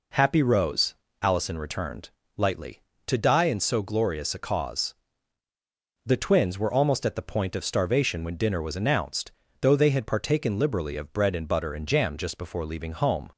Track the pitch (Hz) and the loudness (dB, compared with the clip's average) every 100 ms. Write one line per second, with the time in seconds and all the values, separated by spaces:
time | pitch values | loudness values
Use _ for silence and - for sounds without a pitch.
0 | _ - 139 160 127 107 82 - - - | _ 2 4 4 4 4 2 0 -2 -4
1 | _ _ 98 90 - 82 78 - 82 58 | _ _ 2 2 0 -6 -6 -6 -6 -8
2 | - _ _ - 98 - 71 - _ _ | -14 _ _ 0 0 0 -10 -14 _ _
3 | - 123 127 143 175 110 - 113 98 107 | -4 0 4 4 2 0 0 -2 -2 0
4 | 110 78 73 - - 92 67 57 - - | 0 -2 -6 -8 -4 -2 -2 -4 -6 -8
5 | _ _ _ _ _ _ _ _ _ _ | _ _ _ _ _ _ _ _ _ _
6 | 110 127 - 196 95 95 107 131 147 127 | -2 -2 4 4 4 0 0 2 2 0
7 | 113 98 - 110 95 95 - - 92 131 | -2 -4 -4 -2 -2 -4 -2 -2 2 2
8 | 135 82 82 85 110 90 80 80 113 135 | 0 -4 -6 -2 0 0 -2 -2 0 0
9 | 73 - - _ _ _ 131 143 151 135 | -2 -8 -10 _ _ _ 4 6 4 2
10 | 113 107 - 147 127 101 147 98 76 73 | 0 -4 0 0 2 0 0 0 -2 -6
11 | 73 104 101 87 80 82 78 76 76 147 | -6 2 2 2 0 0 0 -6 0 2
12 | 101 73 87 - 90 90 78 80 80 80 | 2 -2 -6 -6 -8 -6 -4 -6 -6 -2
13 | 143 82 53 | 0 0 -4